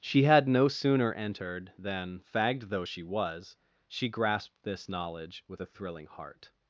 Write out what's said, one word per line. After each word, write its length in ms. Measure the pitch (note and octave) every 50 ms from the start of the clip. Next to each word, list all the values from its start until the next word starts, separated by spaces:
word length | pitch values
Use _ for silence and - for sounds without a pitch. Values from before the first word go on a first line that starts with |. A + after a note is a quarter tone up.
She 220 | - - - C#3 C3+
had 240 | D3 D#3 D3+ C#3
no 200 | C3+ B2+ B2+ C3+
sooner 460 | C#3+ C3+ - - C#3 C#3 C3 A#2+ A2+ -
entered 600 | - G#2+ G#2 G2 - F#2+ F2+ F2+ F2+ F#2 F#2 _
than, 440 | - F#2 G2+ G2 F#2+ F2+ F2+ F2+ F2+
fagged 480 | _ _ - A2+ A2 A#2+ C3 C3+ A#2 F#2+
though 160 | G2+ F#2+
she 200 | F2 - - F2
was, 540 | E2+ E2+ G2 G#2+ G2+ E2+ D#2+ E2+ F#2+ - - _ _ _ _ _ _ _
she 200 | - - C3 A#2
grasped 540 | A2 A2+ A2+ G#2+ G#2 A2 - - _ _
this 240 | _ G#2+ G2 - -
knowledge 560 | - F#2 F2+ F2 E2+ E2 E2 E2 E2+ - - _ -
with 140 | F#2+ -
a 40 | F#2
thrilling 400 | _ _ - G2+ F2+ E2+ D#2 D2+
heart. 460 | - - - D#2 D2 - _ - - _ _ _